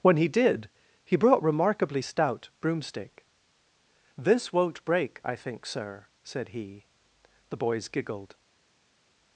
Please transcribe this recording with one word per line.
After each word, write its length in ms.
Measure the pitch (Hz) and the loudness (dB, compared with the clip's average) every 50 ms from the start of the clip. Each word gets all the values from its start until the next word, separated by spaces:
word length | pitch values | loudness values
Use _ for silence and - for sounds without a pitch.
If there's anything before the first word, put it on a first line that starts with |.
When 160 | - 185 180 | 6 6 6
he 100 | 151 165 | 6 2
did, 400 | 160 - 226 254 220 - - 107 - _ _ _ _ _ _ _ | 2 2 4 4 4 2 0 -6 -14 _ _ _ _ _ _ _
he 100 | - 185 | -2 0
brought 280 | 147 214 247 262 - 151 | 4 6 6 6 6 4
remarkably 580 | 156 151 156 170 208 208 - 185 143 143 139 | 0 2 2 0 0 2 0 -2 -2 -2 -6
stout 500 | 123 - - - 160 139 110 - - - _ _ | -6 -4 0 0 0 0 0 -6 -10 -20 _ _
broomstick. 640 | - 160 165 160 135 - - 113 95 - _ - _ _ _ _ _ _ _ _ _ _ _ _ _ _ _ _ _ _ _ | -4 -4 -2 -4 -6 -8 -12 -12 -14 -14 _ -20 _ _ _ _ _ _ _ _ _ _ _ _ _ _ _ _ _ _ _
"This 360 | - 123 170 220 247 - - - | -2 2 4 4 4 2 0 0
won't 300 | 180 180 175 147 - _ | 2 2 2 -2 -8 _
break, 340 | - 170 180 151 117 _ - - | 0 0 0 0 -2 _ -8 -8
I 120 | - 123 | -8 -8
think, 300 | 113 - 135 117 - - | -6 -8 -10 -10 -10 -12
sir," 420 | - - 131 110 101 98 101 - _ _ _ _ | -10 -8 -8 -8 -8 -10 -14 -18 _ _ _ _
said 260 | - - 143 113 - | -10 -10 -8 -8 -8
he. 340 | - 120 107 98 98 104 _ _ _ _ _ _ _ _ _ _ _ _ _ _ | -10 -12 -12 -12 -14 -20 _ _ _ _ _ _ _ _ _ _ _ _ _ _
The 80 | 139 | -6
boys 300 | 120 123 117 117 113 - - | -4 -2 -2 -2 -2 -6 -6
giggled. 460 | - 143 117 - 110 101 98 _ - _ _ _ _ _ _ _ _ _ _ _ _ _ _ _ _ _ _ _ _ | -6 -6 -6 -6 -10 -10 -12 _ -20 _ _ _ _ _ _ _ _ _ _ _ _ _ _ _ _ _ _ _ _